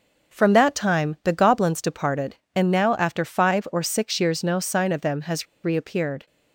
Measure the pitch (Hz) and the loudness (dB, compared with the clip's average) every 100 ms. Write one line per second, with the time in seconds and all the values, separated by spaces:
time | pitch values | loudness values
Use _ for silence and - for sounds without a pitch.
0 | _ _ _ - 208 202 277 - 202 170 | _ _ _ 0 4 6 4 2 0 0
1 | 151 156 180 170 196 240 180 160 170 - | -2 -2 -4 2 2 4 0 0 -6 -4
2 | 147 139 135 - _ 190 185 185 214 233 | -4 -2 -6 -10 _ 0 2 2 0 0
3 | 170 - 165 - 185 196 - 175 165 - | -2 -2 -6 0 0 0 -2 -4 -2 -4
4 | 220 - 170 165 175 185 - 190 190 160 | -4 -2 -2 0 -2 -2 -2 -2 -2 -2
5 | 156 143 151 165 - _ 170 160 - 185 | -2 -4 -4 -6 -8 _ -4 -4 -4 -4
6 | 156 139 - _ _ | -4 -6 -14 _ _